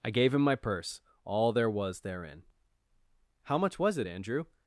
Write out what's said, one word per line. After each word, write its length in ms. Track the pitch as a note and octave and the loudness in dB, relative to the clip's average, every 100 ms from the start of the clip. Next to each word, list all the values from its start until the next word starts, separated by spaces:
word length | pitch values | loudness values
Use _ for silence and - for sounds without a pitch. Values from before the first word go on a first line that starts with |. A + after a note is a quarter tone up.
I 80 | - | 0
gave 220 | A2+ B2+ | 4 4
him 80 | C#3+ | 4
my 140 | C#3+ | 2
purse, 460 | C3+ A2+ F#2 - - _ _ | 2 -2 -4 -6 -14 _ _
all 280 | - G#2 A#2 | -4 2 2
there 180 | A#2 A#2 | 4 2
was 320 | G#2 G2 F2+ | 0 -2 -4
therein. 420 | G2 F2+ D#2+ D2+ - _ _ _ _ _ _ _ _ _ | -8 -8 -10 -16 -20 _ _ _ _ _ _ _ _ _
How 140 | - D3 | -2 0
much 220 | F#3+ - | 0 2
was 180 | G3 E3+ | 0 0
it, 100 | F#2 | -4
Andrew?" 400 | F2+ G2 C3+ E3 _ | -6 -4 -4 -6 _